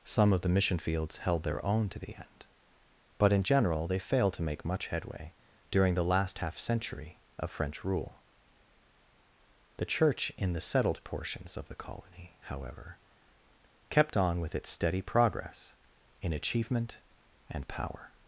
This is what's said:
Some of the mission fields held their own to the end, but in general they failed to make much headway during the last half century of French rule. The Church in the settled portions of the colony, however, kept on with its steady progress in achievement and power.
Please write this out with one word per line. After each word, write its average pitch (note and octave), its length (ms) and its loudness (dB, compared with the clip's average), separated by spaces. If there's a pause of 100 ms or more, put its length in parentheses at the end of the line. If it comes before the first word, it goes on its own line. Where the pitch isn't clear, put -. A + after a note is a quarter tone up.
Some G#2 300 6
of F2+ 80 4
the F2+ 80 2
mission F#2 300 4
fields D#2+ 380 -2
held E2+ 260 0
their D#2 220 -2
own G#2+ 240 2
to - 100 -8
the A2+ 160 -10
end, - 320 -18 (680)
but G2+ 140 6
in G2 120 4
general F2 440 4
they F#2 120 0
failed G#2+ 340 2
to - 80 -6
make D2+ 240 -2
much F2+ 220 -2
headway - 460 -8 (360)
during F#2+ 240 6
the F2 120 2
last F#2 340 0
half E2 220 -4
century A2+ 600 -4 (200)
of E2 120 -4
French - 340 -4
rule. F#2 380 -2 (1500)
The - 80 -2
Church - 540 0
in F#2 140 0
the E2+ 80 -2
settled A2 440 2
portions - 520 -8
of - 120 -8
the - 80 -12
colony, - 680 -14
however, C2+ 560 -10 (920)
kept - 260 4
on F2 240 2
with D#2+ 140 -4
its - 160 -2
steady F2 320 0
progress - 720 0 (460)
in E2+ 120 -2
achievement A#2 680 -2 (520)
and - 180 -6
power. - 440 -8 (160)